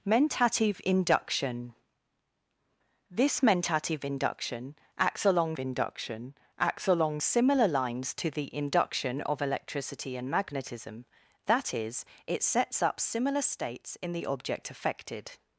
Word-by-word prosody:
MENTATIVE 225 -3 +3
INDUCTION. 135 -10 +1 1.4
This 260 +11 +2
Mentative 175 - +3
Induction 135 -1 -3 0.2
acts 185 +2 +2
along 170 -4 +3
Induction 130 -1 -4 0.2
acts 175 +2 +1
along 155 -4 +2
similar 245 - +5
lines 130 -4 -1
to 165 - -2
the 145 -1 -5
"induction" 140 -2 0
of 150 -1 -2
Electricity 140 -1 -4
and 125 +1 -6
Magnetism, 125 - -4 0.4
that - - +3
is, 110 +3 -4 0.2
it - - -2
sets - - +2
up - - +1
similar 275 +5 +1
states 125 - -3
in 175 -1 -4
the 170 - -4
object 135 -2 -4
affected. - - -6
150 Hz, 115 wpm, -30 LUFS, 130-190 Hz, 1.4 s, similar